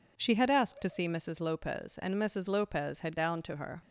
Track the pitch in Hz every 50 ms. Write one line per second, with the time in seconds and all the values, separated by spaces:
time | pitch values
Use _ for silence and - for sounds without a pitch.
0 | _ _ _ - - - 226 208 254 254 277 277 240 - - - - 185 - -
1 | 175 170 165 160 - - 160 160 165 160 160 160 - 156 - - - - - -
2 | - 185 190 202 214 208 - 196 180 196 196 202 208 - - 151 147 147 143 -
3 | - 160 160 160 160 165 170 165 165 - 156 147 143 - - 165 - -